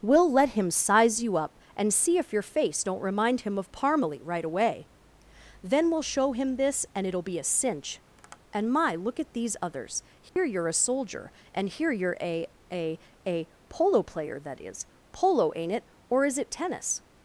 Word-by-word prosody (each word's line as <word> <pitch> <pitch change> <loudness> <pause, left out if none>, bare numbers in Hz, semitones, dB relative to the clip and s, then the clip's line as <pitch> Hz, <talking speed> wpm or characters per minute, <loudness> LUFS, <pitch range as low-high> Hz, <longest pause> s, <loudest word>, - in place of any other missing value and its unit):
We'll 305 +10 +6
let 275 +2 +6
him 210 -7 0
size 220 +5 +6
you 215 -7 0
up 155 -2 -4 0.2
and 210 +1 +1
see 345 - +6
if 320 -10 -3
your 210 - +2
face 310 +9 0
don't 190 -1 -3
remind 220 +6 +1
him 205 -2 -4
of 190 - -7
Parmalee 275 - +1
right 170 +1 -4
away. 195 +8 0 0.8
Then 300 - +3
we'll 320 -2 0
show 270 +1 +1
him 260 +1 -1
this 275 +1 +1
and 195 -1 -3
it'll 185 -1 -2
be 180 -2 -5
a - - -9
cinch. 230 - +1 0.5
And 210 +2 -1
my, 310 - +3
look 225 - -5
at 315 - -5
these 235 -2 -3
others - - -5 0.2
here 370 0 -2
you're 185 - -1
a 165 - -3
soldier, 250 +3 +1 0.2
and 195 +2 -2
here 320 - -1
you're 185 -6 -2
a 165 -1 -3 0.2
a 165 -2 -4 0.3
a 170 -3 -3 0.2
polo 355 +3 +4
player - - -8
that - - -12
is - - -10 0.3
polo, 365 - +3
ain't 165 +3 -4
it, 230 - -3 0.2
or 265 +3 +4
is 285 0 0
it 265 - -4
tennis? 355 +4 -3
225 Hz, 190 wpm, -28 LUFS, 185-275 Hz, 0.8 s, We'll